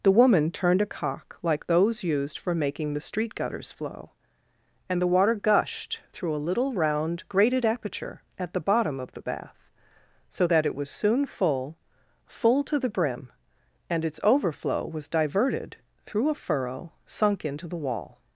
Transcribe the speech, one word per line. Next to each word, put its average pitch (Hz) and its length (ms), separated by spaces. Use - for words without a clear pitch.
The 196 80
woman 190 380
turned 180 320
a 208 60
cock - 560
like 160 240
those 190 360
used 147 360
for 175 160
making 147 400
the 147 60
street - 340
gutters - 360
flow, - 420
and 175 100
the 180 140
water 202 220
gushed - 680
through 160 240
a 147 60
little 233 320
round 160 560
grated 233 360
aperture - 580
at 180 140
the 180 80
bottom 190 380
of 131 120
the - 100
bath - 460
so - 200
that 160 180
it 147 80
was 139 160
soon 247 380
full 143 500
full 262 380
to 294 160
the 240 100
brim, 131 400
and 165 160
its 156 180
overflow 180 640
was 160 220
diverted 160 680
through 254 240
a 294 60
furrow 135 580
sunk 208 400
into 147 220
the 170 100
wall. 120 440